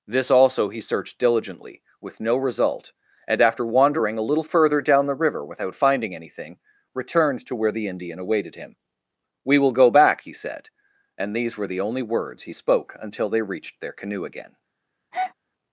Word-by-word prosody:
This 130 +4 -1
also 130 -5 +5
he - - -9
searched - - -5
diligently, 115 -7 -2 0.2
with - - -13
no 115 +3 +1
result; 135 -2 -2 0.3
and - - +2
after 115 +1 +3
wandering 125 -2 +2
a 110 - -2
little 150 +6 0
further 155 -2 +3
down 140 -1 +3
the 140 - -2
river 155 - -1
without 95 +5 -8
finding 135 -8 +1
anything, 80 -1 -14 0.3
returned 145 +1 0
to 125 - -5
where 110 -1 0
the 110 -2 -5
Indian 90 -2 -9
awaited 100 +3 -2
him. - - -15 0.7
"We 140 +2 +5
will 135 -2 +4
go 125 0 +7
back," 145 +4 +6
he - - -16
said, 440 - -10 0.5
and 105 +2 -5
these 115 -1 -3
were 100 -1 -4
the 95 +1 -4
only 120 +6 -3
words 115 0 -5
he - - -12
spoke - - -1
until 105 -1 -5
they 115 +2 0
reached 100 -3 -9
their - - -9
canoe 100 0 -8
again. - - -13
120 Hz, 180 wpm, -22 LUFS, 105-135 Hz, 0.7 s, go